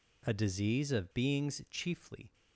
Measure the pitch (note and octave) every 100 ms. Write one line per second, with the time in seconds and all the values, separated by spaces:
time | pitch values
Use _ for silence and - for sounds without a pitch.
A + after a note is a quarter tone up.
0 | _ _ - G#2 G#2+ F#2+ G#2 B2 C#3+ A#2+
1 | F2 A#2+ C3 C#3+ C#3+ - - - F3 E3+
2 | - - - _ _